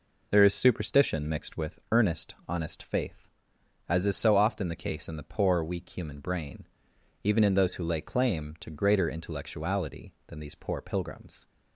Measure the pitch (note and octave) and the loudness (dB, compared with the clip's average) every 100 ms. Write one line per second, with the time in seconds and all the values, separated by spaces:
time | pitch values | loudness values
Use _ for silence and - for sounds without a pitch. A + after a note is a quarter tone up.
0 | _ _ _ G#2 G2+ - C3 - - C#3 | _ _ _ 6 6 6 4 4 2 2
1 | C#3+ D#2 D2+ D#2 - - D#2 - _ A#2 | 2 0 -2 -4 -4 -4 -6 -6 _ 2
2 | G#2 E2+ - - - E2+ D#2+ - - F#2+ | 2 0 -6 -12 -6 -4 -4 -8 -4 -4
3 | D2+ - _ _ _ _ _ _ - F#2 | -4 -10 _ _ _ _ _ _ -2 0
4 | G2 F#2+ A2+ G2+ G#2+ - F2+ E2 - D#2 | 0 2 4 4 2 0 -4 -4 -6 -6
5 | - D#2 - - G2 F2+ D#2+ F2 - - | -6 -8 -8 0 2 2 0 -6 -6 -8
6 | D#2+ C#2+ F2+ F2+ D2 - - _ _ _ | -6 -6 -4 -4 -4 -10 -16 _ _ _
7 | _ _ G2+ G#2+ G#2 F#2+ F#2+ - E2+ D#2+ | _ _ 0 4 4 4 2 0 -2 -2
8 | - B2 B2+ E2 D2+ D#2 - D2+ G2+ G2+ | -2 -2 0 -2 -6 -10 -12 0 2 4
9 | E2 D2+ - D2 - - D#2+ G2 D2+ - | 2 -2 -6 -8 -6 -6 -2 -2 -2 -8
10 | E2 _ - D#2 D2+ - - D#2 - G2 | -16 _ -12 -10 -8 -8 -6 -6 -2 -4
11 | F2 - - - - _ _ | -4 -10 -14 -18 -18 _ _